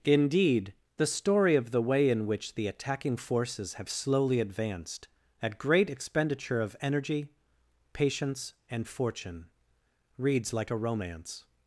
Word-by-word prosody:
Indeed, 145 - +4 0.2
the 155 - +3
story 195 +2 +4
of 125 -5 +2
the 120 -1 +2
way 135 +3 +4
in 110 -3 +1
which 105 -1 -4
the 110 -2 -2
attacking 135 +4 -3
forces 120 -6 -3
have 100 -5 -11
slowly 135 -2 +2
advanced, 100 -5 -5 0.4
at 110 -2 -3
great 175 +8 +5
expenditure 140 -5 -1
of 110 -3 -3
energy, 145 +1 -1 0.6
patience, 135 -2 -1 0.2
and 115 -2 -4
fortune, 90 -9 -6 0.7
reads 130 -3 0
like 110 0 -2
a 120 - -1
romance. 100 - -5
125 Hz, 135 wpm, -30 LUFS, 110-140 Hz, 0.7 s, great